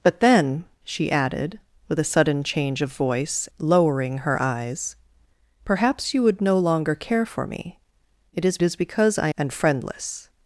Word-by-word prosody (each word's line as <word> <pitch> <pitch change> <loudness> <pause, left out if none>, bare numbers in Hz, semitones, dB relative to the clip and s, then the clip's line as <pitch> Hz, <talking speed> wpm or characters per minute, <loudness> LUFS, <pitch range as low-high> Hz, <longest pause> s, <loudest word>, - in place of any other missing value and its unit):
But 175 -1 +4
then.' 170 - +5 0.2
she 160 - -3
added, 145 +7 -1 0.3
with 155 - -2
a - - +3
sudden 155 -2 +2
change 140 -2 -2
of 145 -2 -2
voice 135 +2 -2
lowering 150 -6 +2
her 135 -1 -1
eyes, 125 - -3 0.7
'perhaps 235 +10 +1
you 265 -3 +2
would 215 -3 +3
no 195 -1 +3
longer 160 -3 +1
care 230 +8 -1
for - - -6
me. 180 -3 -11 0.5
It 175 - -5
is 185 -1 +2
is 175 0 +2
because 215 +4 +1
I - - +1
and 145 -4 -2
friendless. 140 -3 -2
160 Hz, 160 wpm, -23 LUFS, 140-185 Hz, 0.7 s, then